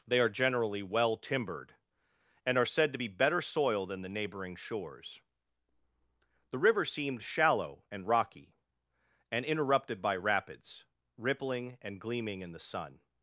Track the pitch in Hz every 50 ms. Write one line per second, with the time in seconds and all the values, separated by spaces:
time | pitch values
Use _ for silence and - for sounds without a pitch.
0 | _ - 123 123 120 113 98 - 131 131 127 120 113 107 101 101 101 92 98 113
1 | 117 117 113 110 - - - 135 117 95 85 - - - - _ _ _ _ _
2 | _ _ _ _ _ _ _ _ _ 131 127 131 120 - - - 156 151 131 120
3 | 127 110 95 90 131 147 165 175 156 - - 160 143 127 107 101 95 90 98 92
4 | 92 92 98 107 104 101 95 98 95 90 90 - - - 117 107 90 76 67 62
5 | - - - - _ _ _ _ _ _ _ _ _ _ _ _ _ _ _ _
6 | _ _ _ _ _ _ _ _ _ _ - 131 156 220 220 202 165 - - 156
7 | 147 139 131 113 101 - - 165 156 160 135 107 85 73 69 - _ _ 104 98
8 | 92 101 117 117 110 - - 73 69 _ _ _ _ _ _ _ _ _ _ _
9 | _ _ _ _ _ _ - - 127 156 156 160 147 131 139 131 - - 117 98
10 | 90 104 98 92 90 104 104 98 - - 69 58 - - - - - _ _ _
11 | _ _ _ - 110 127 139 135 139 131 127 123 123 123 123 _ - 101 101 95
12 | - 113 120 120 113 107 101 95 92 87 82 80 - - - 92 82 71 67 -
13 | _ _ _ _